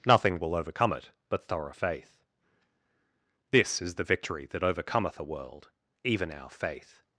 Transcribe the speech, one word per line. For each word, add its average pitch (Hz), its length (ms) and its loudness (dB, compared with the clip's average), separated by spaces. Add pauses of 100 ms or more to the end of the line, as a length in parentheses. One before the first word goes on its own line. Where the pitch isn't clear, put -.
Nothing 107 340 6
will 82 160 -2
overcome 85 380 0
it - 180 -10 (180)
but - 140 -2
thorough 76 300 -6
faith. - 480 -4 (1300)
"This - 300 4
is 87 140 -6
the 92 80 -4
victory 82 440 -2
that 87 160 -4
overcometh 90 560 -2
a 78 40 -8
world, 73 460 -10 (340)
even 92 280 0
our 69 180 -14
faith. - 520 -10 (160)